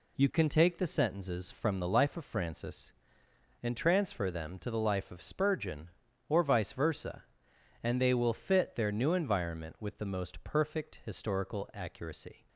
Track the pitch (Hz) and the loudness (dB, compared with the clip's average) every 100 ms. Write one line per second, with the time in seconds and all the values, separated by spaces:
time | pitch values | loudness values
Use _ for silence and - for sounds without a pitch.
0 | _ - 135 - 156 156 175 175 180 - | _ 0 2 4 2 4 4 2 -2 2
1 | 113 92 95 87 90 - 113 98 90 110 | 0 0 -4 -4 -4 -2 -2 0 2 4
2 | 143 - - 110 85 80 87 - - _ | 2 -2 -6 -4 -2 -4 -8 -8 -12 _
3 | _ _ _ _ _ _ 120 120 165 190 | _ _ _ _ _ _ -6 0 2 4
4 | 202 - 95 85 78 92 123 113 110 98 | 2 -2 -2 -2 -6 -6 -4 0 2 0
5 | - 87 - - 196 185 104 76 87 _ | -4 -12 -12 -2 0 0 -4 -8 -10 _
6 | _ _ _ 160 147 120 104 - 156 151 | _ _ _ 2 4 2 2 0 0 0
7 | - - - _ _ _ _ _ 120 127 | -6 -10 -18 _ _ _ _ _ -2 2
8 | 127 123 120 110 - 190 - - 104 104 | 4 4 2 0 2 2 2 0 0 2
9 | 135 180 143 98 85 80 80 - 107 - | 2 2 2 2 0 -4 -8 -6 -8 -4
10 | 101 95 90 - - 151 147 160 - - | -4 -2 -4 -8 -4 -2 0 -4 -8 -12
11 | - - 113 98 95 104 - 101 87 - | -8 -6 -2 -2 -2 -4 -6 -8 -8 -6
12 | 82 - - - _ | -8 -8 -10 -14 _